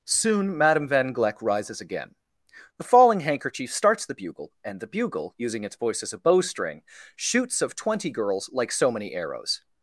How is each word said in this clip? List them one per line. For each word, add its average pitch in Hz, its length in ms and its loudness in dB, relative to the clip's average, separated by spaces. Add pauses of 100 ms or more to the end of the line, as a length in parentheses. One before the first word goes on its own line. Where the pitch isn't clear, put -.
Soon 196 520 0
Madame 151 300 4
van 131 260 2
Gleck 110 280 0
rises 104 400 -2
again. 85 340 -8 (640)
The 170 60 -10
falling 240 380 8
handkerchief 139 500 -4
starts - 340 2
the - 100 -8
bugle, 80 360 -12 (120)
and 101 160 -10
the 110 80 -10
bugle, 156 500 -6
using 113 260 -4
its 101 120 -10
voice 113 260 -2
as 104 120 -10
a 110 40 -12
bowstring, 127 640 0 (340)
shoots - 460 -2
of 226 140 -2
twenty 214 340 -4
girls 101 420 -4
like 123 200 -2
so 135 200 2
many 107 220 -6
arrows. 71 480 -6 (220)